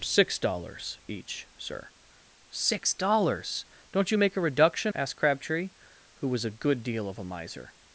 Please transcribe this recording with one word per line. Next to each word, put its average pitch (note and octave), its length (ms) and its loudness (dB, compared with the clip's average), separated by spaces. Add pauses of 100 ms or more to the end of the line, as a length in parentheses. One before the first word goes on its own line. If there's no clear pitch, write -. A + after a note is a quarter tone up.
"Six - 360 2
dollars F2+ 680 -4
each, - 400 -10 (100)
sir." - 320 -10 (600)
"Six - 440 -2
dollars! F#3 720 2 (260)
Don't F#3+ 200 2
you G#3+ 60 4
make G3+ 200 4
a F#3+ 40 2
reduction?" E3 560 4
asked - 220 -4
Crabtree, D#3+ 540 0 (500)
who C#3 60 -2
was B2 180 0
a A2+ 60 0
good B2 320 0
deal A2+ 260 -2
of F#2+ 100 -8
a G2+ 40 -8
miser. F2 500 -10 (220)